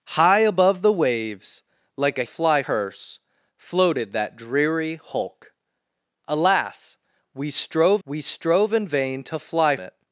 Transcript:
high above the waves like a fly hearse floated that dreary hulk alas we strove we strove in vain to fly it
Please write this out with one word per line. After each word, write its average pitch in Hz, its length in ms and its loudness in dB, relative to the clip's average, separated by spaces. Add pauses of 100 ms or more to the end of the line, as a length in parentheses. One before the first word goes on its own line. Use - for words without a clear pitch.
high 180 300 4
above 185 420 4
the 214 100 4
waves 117 720 -2 (320)
like 139 220 -2
a 127 60 -2
fly 156 380 0
hearse 107 580 -6 (380)
floated 156 560 0
that 107 240 -4
dreary 156 680 -2
hulk - 500 -8 (760)
alas 151 720 0 (360)
we 143 180 -6
strove 180 540 2
we 147 180 -8
strove 190 500 0
in 214 160 -2
vain 135 360 -2
to 160 140 -8
fly 156 420 0
it 92 140 -14 (180)